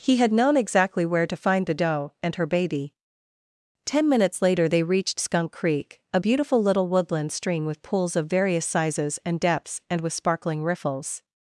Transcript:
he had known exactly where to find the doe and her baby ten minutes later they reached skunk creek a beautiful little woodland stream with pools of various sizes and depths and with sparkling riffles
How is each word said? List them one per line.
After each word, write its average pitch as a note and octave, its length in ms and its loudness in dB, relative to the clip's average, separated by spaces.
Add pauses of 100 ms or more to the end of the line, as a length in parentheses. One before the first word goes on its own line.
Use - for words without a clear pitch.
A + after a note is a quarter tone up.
he C4 160 4
had A#3 160 4
known C4 240 4
exactly F#3+ 480 2
where E3+ 220 0
to E3 100 -6
find F#3+ 300 0
the E3 80 0
doe D3+ 380 -2 (100)
and E3+ 100 -2
her E3+ 140 -2
baby D#3 480 -2 (880)
ten D#4 240 2
minutes A3 320 2
later F3+ 260 2
they E3 140 2
reached F#3 380 -2
skunk E3+ 320 -2
creek - 500 -4 (100)
a F#3 80 2
beautiful A#3 460 2
little F#3+ 240 2
woodland E3+ 460 0
stream E3 320 -4
with D3+ 180 -6
pools F3+ 320 -2
of D#3 120 0
various F3+ 380 0
sizes D#3+ 600 -2
and E3+ 160 -2
depths - 400 -2 (100)
and F3 100 -2
with D#3+ 120 -4
sparkling E3 500 -4
riffles D3 600 -6 (200)